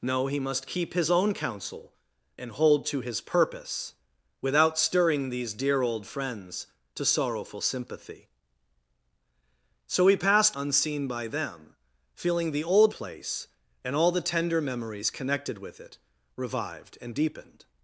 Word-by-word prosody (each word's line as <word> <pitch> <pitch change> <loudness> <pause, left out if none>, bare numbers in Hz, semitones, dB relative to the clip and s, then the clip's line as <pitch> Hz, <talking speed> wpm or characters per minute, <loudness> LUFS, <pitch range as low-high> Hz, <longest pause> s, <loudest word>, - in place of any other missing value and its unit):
No, 130 +1 0
he 140 +1 -2
must 135 -1 -2
keep 175 -2 -4
his 175 -1 +1
own 190 +4 +3
counsel 105 - -7 0.4
and 125 -1 -10
hold 150 +3 +4
to 140 - -1
his 120 -2 -3
purpose, - - -1 0.5
without 155 +4 +3
stirring 155 -4 +3
these 125 -3 -4
dear 135 +4 0
old 115 -5 -2
friends 115 -10 -6 0.3
to - - -4
sorrowful - - +1
sympathy. 125 -1 -4 1.6
So 180 0 +3
he 195 0 +7
passed 210 +1 +5
unseen 140 0 +2
by 120 -1 -5
them, 105 - -6 0.4
feeling 170 -2 -1
the 150 +2 -2
old 210 +5 +5
place - - -6 0.4
and 130 +3 -3
all 170 +3 +4
the 180 - 0
tender 165 -1 0
memories 115 -7 -2
connected 140 +1 -4
with - - -13
it - - -17 0.4
revived - - -6
and 120 -1 -10
deepened. 155 +3 -4
140 Hz, 140 wpm, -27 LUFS, 125-165 Hz, 1.6 s, he